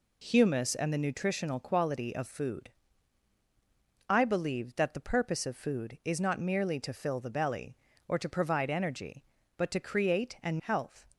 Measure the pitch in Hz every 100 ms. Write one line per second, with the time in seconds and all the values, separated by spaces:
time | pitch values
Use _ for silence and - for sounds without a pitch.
0 | _ _ - 233 220 131 127 - 151 147
1 | 147 131 196 - 165 131 - 180 165 135
2 | 120 123 131 - 139 98 - _ _ _
3 | _ _ _ _ _ _ _ _ _ _
4 | - 202 247 196 156 127 120 - 151 147
5 | - 247 240 165 135 123 147 131 113 131
6 | 156 165 190 - 180 190 196 147 - 123
7 | 151 127 123 123 151 113 62 - _ _
8 | - 170 160 180 165 156 135 160 185 127
9 | 87 - _ _ _ - 175 185 - 208
10 | 196 175 240 - 170 160 - 196 120 -
11 | -